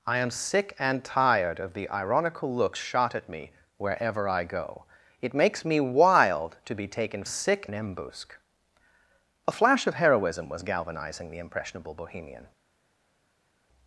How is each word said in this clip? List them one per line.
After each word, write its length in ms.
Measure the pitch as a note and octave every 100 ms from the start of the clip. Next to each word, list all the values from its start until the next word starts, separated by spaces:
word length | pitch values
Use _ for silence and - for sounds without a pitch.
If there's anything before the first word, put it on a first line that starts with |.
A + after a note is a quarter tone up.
| -
I 100 | B2
am 140 | B2
sick 440 | - - G3 G3 -
and 240 | C3+ C3+
tired 560 | - C3+ C3 A2+ F2 E2
of 140 | F#2+
the 160 | G2+ G2
ironical 640 | G2+ F#2+ C3+ E3+ E3 C#3+
looks 240 | B2 G2 -
shot 340 | - B2+ A#2+
at 160 | A2+ -
me 220 | D#2+ C#2 _ _ _
wherever 500 | G2 - A2+ G#2 G2
I 160 | F#2
go; 420 | F2 F#2 D#2 - - - _ _
it 120 | B2+
makes 300 | C#3 F#3+ -
me 160 | D#3+ D#3
wild 800 | C3 B2+ F3+ F3 A2 D#2 E2 -
to 100 | -
be 120 | G#2+ G2+
taken 360 | - G#2+ G2+
sick 440 | G2 - - G3+ -
an 80 |
Embusque." 640 | G#2 G#2+ F2 C2 - - - _ _ _ _ _ _ _ _ _ _ -
A 40 |
flash 340 | - A3 C4+ -
of 100 | C#3
heroism 520 | D#3+ A#2+ F#2 E2 D#2
was 140 | E2
galvanizing 680 | F2+ F#2 E2 D#2+ D2+ - E2+
the 100 | E2+
impressionable 540 | E2+ F#2+ - F#2 D#2+
Bohemian. 520 | D#2 E2 F#2+ D2+ A#1+ - _ _ _ _ _ _ _ _ _ _ _ _ _